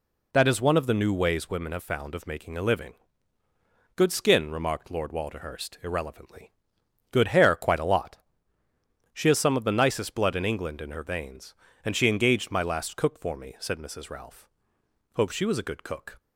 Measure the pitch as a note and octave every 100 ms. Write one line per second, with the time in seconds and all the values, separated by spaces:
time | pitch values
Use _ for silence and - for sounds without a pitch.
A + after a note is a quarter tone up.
0 | _ _ _ C3+ C3 A#2 C3 D#3 B2+ G#2+
1 | G#2 F#2+ F2 E2 - F2+ E2 F2 - D2+
2 | D2 E2+ - D2+ - E2 G2+ A2 F#2 -
3 | _ _ _ _ _ _ _ _ _ -
4 | F#3 - - C#3+ D2+ D#2+ D#2+ D#2 - E2+
5 | D2+ D#2+ D2+ C#2+ D#2 - - - F2 F2
6 | D#2 - - - - _ _ _ _ _
7 | _ B2+ G#2 D3 C3 E2+ - E2 D#2+ F#2
8 | - - _ _ _ _ _ _ _ _
9 | _ - D#3 D3 D3+ C3 A2 G#2 C3+ -
10 | G2+ - G2+ F2+ G2 A2 E2+ D2+ D2 D#2+
11 | D#2 F2+ C#2 C2 - _ _ _ A2 G#2
12 | A#2+ G#2 A#2+ B2 - F#2+ E2+ D#2+ - -
13 | D3+ - F2 C#2+ C2 - - D#2+ D2 -
14 | D2+ C2+ B1 - _ _ _ _ _ _
15 | _ - G#2 - G3+ D3+ - D2 - D#2
16 | - - _